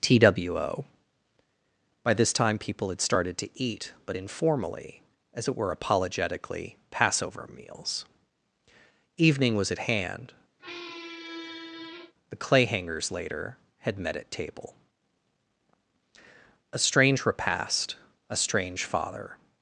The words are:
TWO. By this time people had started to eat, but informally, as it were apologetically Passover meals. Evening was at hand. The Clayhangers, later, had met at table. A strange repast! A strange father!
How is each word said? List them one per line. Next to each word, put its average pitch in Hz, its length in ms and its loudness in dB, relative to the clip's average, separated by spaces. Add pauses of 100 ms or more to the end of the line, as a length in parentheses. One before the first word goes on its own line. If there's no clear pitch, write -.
TWO. 92 840 6 (1160)
By 117 120 4
this 113 180 4
time 107 240 2
people 101 320 -4
had 90 100 -6
started 90 380 2
to - 160 -6
eat, - 400 -6 (120)
but 92 120 -4
informally, 101 880 -2 (300)
as 113 160 -4
it 131 80 -2
were 101 140 0
apologetically 87 1040 -2 (140)
Passover - 640 0
meals. - 500 -10 (1120)
Evening 135 400 6
was 98 140 0
at - 80 -2
hand. 101 540 -4 (2000)
The 101 60 -12
Clayhangers, 95 760 0
later, 85 460 -8 (220)
had 101 180 -4
met 82 180 -4
at - 160 -12
table. - 420 -10 (2000)
A 131 60 -6
strange 135 480 6
repast! - 680 -2 (340)
A - 60 -4
strange 90 480 -2
father! 95 540 -4 (240)